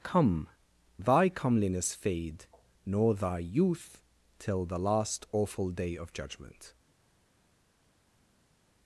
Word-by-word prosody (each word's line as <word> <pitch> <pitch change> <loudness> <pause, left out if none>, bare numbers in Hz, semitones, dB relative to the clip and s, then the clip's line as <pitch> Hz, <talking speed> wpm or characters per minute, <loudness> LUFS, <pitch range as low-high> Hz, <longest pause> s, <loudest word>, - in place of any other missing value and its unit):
Come, 110 - +3 0.5
thy 150 - +6
comeliness 105 - +1
fade, 85 -5 -5 0.4
nor 110 +3 +3
thy 90 -3 -3
youth, 160 - 0 0.3
till 95 -3 -2
the 90 0 -5
last 110 +3 0
awful 100 -3 -1
day 90 -1 -4
of 85 0 -12
judgment." - - -12
95 Hz, 95 wpm, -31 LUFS, 90-110 Hz, 0.5 s, thy